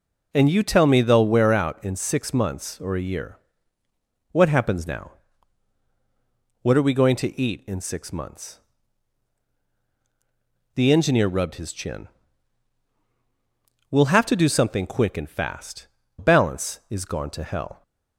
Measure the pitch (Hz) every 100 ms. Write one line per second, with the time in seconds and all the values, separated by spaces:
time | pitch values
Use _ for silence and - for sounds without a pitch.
0 | _ _ _ 147 143 190 208 185 151 131
1 | 117 117 110 117 110 110 82 - 98 95
2 | - 147 - 131 95 67 - - 92 92
3 | 92 90 55 - _ _ _ _ _ _
4 | _ _ _ 156 175 147 113 92 82 62
5 | 50 _ _ _ _ _ _ _ _ _
6 | _ _ _ _ _ _ 123 131 139 135
7 | 131 123 120 - 127 92 - 92 - 87
8 | - 87 67 - - - _ _ _ _
9 | _ _ _ _ _ _ _ _ _ _
10 | _ _ _ _ _ _ _ - 127 156
11 | 151 123 101 92 87 - 80 - - 53
12 | 53 _ _ _ _ _ _ _ _ _
13 | _ _ _ _ _ _ _ _ _ 135
14 | 139 196 233 208 156 - 113 104 90 -
15 | 104 - 76 - 67 - - - - _
16 | _ - 101 165 87 65 - - _ 98
17 | 90 80 73 - - 85 53 - _ _
18 | _